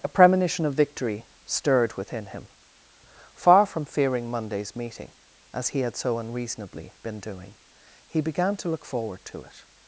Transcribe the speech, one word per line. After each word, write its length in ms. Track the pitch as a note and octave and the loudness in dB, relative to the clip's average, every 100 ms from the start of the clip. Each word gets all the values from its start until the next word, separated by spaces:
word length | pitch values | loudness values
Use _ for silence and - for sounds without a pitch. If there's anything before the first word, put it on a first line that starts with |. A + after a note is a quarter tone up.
A 60 | - | -2
premonition 560 | - F3+ F#3 F3+ - | 8 8 8 2 0
of 100 | D#3 | -2
victory 500 | C#3 D3 - B2 G#2 - - | 2 0 0 -4 -4 -8 -20
stirred 480 | - - D3 C3 A#2 | -8 -4 2 2 2
within 340 | - G2 A#2 G2+ | -2 -8 -8 -8
him. 200 | G2+ - _ _ _ _ _ - - - | -12 -14 _ _ _ _ _ -20 -20 -20
Far 300 | - - F#3 | 0 6 8
from 200 | G#3 D#3+ | 6 -2
fearing 440 | D3 - C3+ B2+ A#2+ | -4 0 0 0 -4
Monday's 460 | A#2+ A2 G2+ G#2 | -6 -4 -6 -6
meeting, 360 | A#2+ A#2+ - - - _ _ _ | -8 -10 -10 -16 -18 _ _ _
as 160 | A#2+ B2+ | -6 -4
he 120 | C#3+ | -2
had 140 | B2 | -4
so 220 | - C3 A#2 | -4 -4 -4
unreasonably 760 | A2+ A#2+ A#2 - G2 - - - | -4 -6 -6 -8 -10 -12 -14 -12
been 160 | A2+ G#2+ | -10 -8
doing, 360 | G#2+ F#2 F#2+ G#2 _ - - - _ | -10 -12 -14 -20 _ -20 -20 -20 _
he 140 | D#3+ | -4
began 360 | D3+ D3+ F#3 G3+ | -2 -2 -2 -2
to 120 | F3 | -4
look 160 | D#3+ | -6
forward 400 | - B2 A2 F#2 | -4 -6 -6 -8
to 180 | - E2 | -12 -14
it. 220 | C2 - - _ | -14 -20 -20 _